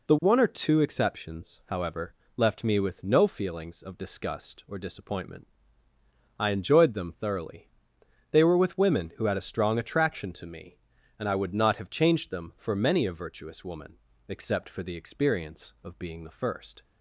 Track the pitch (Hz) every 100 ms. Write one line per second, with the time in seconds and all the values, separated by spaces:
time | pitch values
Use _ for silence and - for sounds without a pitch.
0 | - 151 180 247 233 - - 156 147 -
1 | 107 - - 82 - - _ 92 87 82
2 | 85 _ _ - 110 - 113 104 98 -
3 | 95 131 202 - 95 82 82 - 95 87
4 | 92 - 92 71 - - - 98 92 -
5 | - 98 - - - _ _ _ _ _
6 | _ _ _ _ 107 101 92 151 165 104
7 | 87 - 107 95 80 - _ _ _ _
8 | _ _ _ 156 165 175 180 - 196 120
9 | 82 - 110 98 - - 107 113 110 160
10 | 156 - 98 87 85 82 - _ _ _
11 | _ _ 107 98 95 101 110 104 95 -
12 | 165 165 - 90 82 _ - 98 123 180
13 | 104 82 85 - 80 - 92 82 71 -
14 | _ _ - - - 98 - - 90 85
15 | - - 143 101 76 78 - _ - -
16 | 87 82 78 - 123 - - - _ _